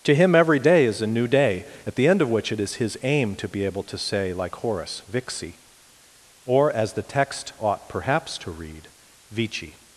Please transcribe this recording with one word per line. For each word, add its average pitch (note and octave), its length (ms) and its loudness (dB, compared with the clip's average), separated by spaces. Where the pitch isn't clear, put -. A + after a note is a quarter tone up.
To D3 100 6
him F3+ 180 6
every D#3+ 260 6
day D3 260 6
is G#2+ 160 0
a A2 60 0
new A#2 200 0
day, A#2 380 2
at G#2+ 100 -8
the B2+ 120 4
end F#3+ 140 4
of B2 80 2
which A2 240 0
it G#2+ 60 -4
is G2+ 160 -4
his A2 260 -4
aim C3 340 0
to G#2+ 120 -8
be G2 160 -4
able F#2+ 200 -4
to - 140 -10
say, G2 340 -4
like F2+ 240 -6
Horace, G2+ 540 -6
Vixi, F#2+ 460 -8
or, C#3 260 4
as A2 200 -2
the G#2+ 100 -6
text - 580 -4
ought G#2 300 -4
perhaps C3 480 -4
to - 140 -12
read, D#2 360 -14
Vici. G2+ 460 -8